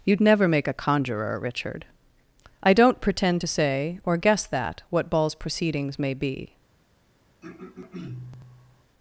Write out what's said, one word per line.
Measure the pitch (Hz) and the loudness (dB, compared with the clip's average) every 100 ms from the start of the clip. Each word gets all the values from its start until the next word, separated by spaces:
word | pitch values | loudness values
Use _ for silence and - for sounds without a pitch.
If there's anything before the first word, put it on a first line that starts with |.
"You'd | - 196 | 2 4
never | 214 214 185 | 6 6 4
make | 156 143 | 2 0
a | |
conjurer, | - - 143 127 107 107 110 | -4 0 0 0 -4 -4 -4
Richard. | 123 - - 120 - _ _ _ _ _ _ _ | -6 -6 -8 -10 -14 _ _ _ _ _ _ _
I | 190 | 4
don't | 196 247 247 | 6 6 4
pretend | - 185 185 175 | -2 0 0 0
to | 170 | -2
say, | - 147 135 151 175 | 0 0 0 -4 -6
or | - 170 | -4 2
guess | 208 214 | 2 2
that, | - 139 98 - _ | -2 -4 -4 -8 _
what | 170 165 | -4 0
Ball's | 165 156 | 0 0
proceedings | - - - 165 147 139 139 | -4 -10 -4 -4 -2 -4 -4
may | 139 | -4
be. | 135 139 131 - _ _ _ _ _ _ _ _ _ - - 185 - - 180 147 - - - - - _ _ _ _ | -2 -4 -6 -12 _ _ _ _ _ _ _ _ _ -20 -18 -18 -18 -16 -14 -12 -14 -14 -18 -20 -20 _ _ _ _